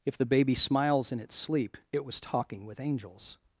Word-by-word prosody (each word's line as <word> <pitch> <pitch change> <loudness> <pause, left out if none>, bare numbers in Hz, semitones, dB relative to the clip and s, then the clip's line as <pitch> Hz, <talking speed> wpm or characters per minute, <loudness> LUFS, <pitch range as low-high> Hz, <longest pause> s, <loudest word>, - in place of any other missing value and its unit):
If 140 - -3
the 130 - +2
baby 135 0 +5
smiles 135 0 +3
in 125 - -3
its 110 - -7
sleep, 150 -8 -1
it 145 - -1
was 120 -4 -7
talking 110 -4 -4
with 105 +2 -15
angels. 130 -9 -6
130 Hz, 200 wpm, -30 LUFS, 115-140 Hz, -, baby